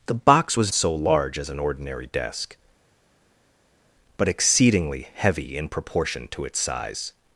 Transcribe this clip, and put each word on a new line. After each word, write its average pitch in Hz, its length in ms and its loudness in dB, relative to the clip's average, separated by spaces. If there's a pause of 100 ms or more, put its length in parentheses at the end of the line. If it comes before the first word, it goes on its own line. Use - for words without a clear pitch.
The - 80 0
box 143 420 4
was 104 180 2
so 82 220 0
large 76 420 2
as 71 120 -8
an 71 100 -8
ordinary 69 480 -4
desk, - 480 -8 (1600)
but 92 120 2
exceedingly 82 840 2
heavy 73 420 0
in 76 140 -4
proportion - 600 -4
to - 160 -8
its - 140 -6
size. 57 540 -6 (240)